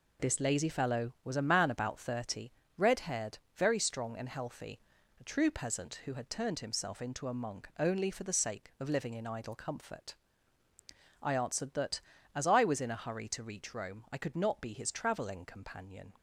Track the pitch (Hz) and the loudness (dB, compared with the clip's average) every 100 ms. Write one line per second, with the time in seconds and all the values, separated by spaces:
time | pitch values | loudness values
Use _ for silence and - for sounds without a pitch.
0 | _ - 131 - 135 143 156 156 127 120 | _ -2 0 4 4 4 4 2 4 4
1 | 120 - - 135 143 180 165 117 107 - | 0 -4 -2 0 6 6 6 4 0 -2
2 | - 120 120 110 117 _ _ - 208 254 | -4 -4 -4 -6 -8 _ _ 2 4 4
3 | - 120 107 - _ - 190 226 - - | 0 -4 -4 -8 _ 2 4 4 0 0
4 | 117 113 123 135 123 - 110 104 _ _ | -4 -4 -6 -4 -6 -8 -12 -12 _ _
5 | _ _ - - 311 - 120 - 113 - | _ _ -4 4 4 2 -4 -4 -4 -8
6 | - 127 117 - 233 156 110 - 101 104 | -6 -6 -6 -2 -2 -2 -4 -4 -4 -6
7 | 123 127 131 123 117 98 - - 156 190 | -6 -4 -4 -2 -4 -6 -12 0 2 4
8 | 190 - 190 180 - 101 - _ 139 147 | 0 -2 -2 0 0 -4 -12 _ 0 0
9 | 127 113 113 113 113 107 - 143 - - | 0 -6 -4 -4 -6 -6 -6 -6 -8 -12
10 | - - _ _ _ _ _ - - - | -12 -16 _ _ _ _ _ -20 -20 -20
11 | - _ 147 131 123 - 135 - 135 - | -20 _ 0 2 2 -2 -2 -2 -2 -4
12 | - - - 143 156 220 220 135 123 113 | -8 -20 -8 0 6 8 8 4 0 -2
13 | 123 113 110 - 113 104 - 120 95 101 | -4 -6 -6 -6 -6 -8 -8 -6 -6 -8
14 | - 135 160 165 208 - 120 104 - - | -10 -6 -4 2 2 0 -6 -4 -6 -2
15 | 226 220 107 95 90 98 - - 95 98 | 0 0 -2 -6 -10 -12 -12 -12 -12 -14
16 | 98 - | -14 -18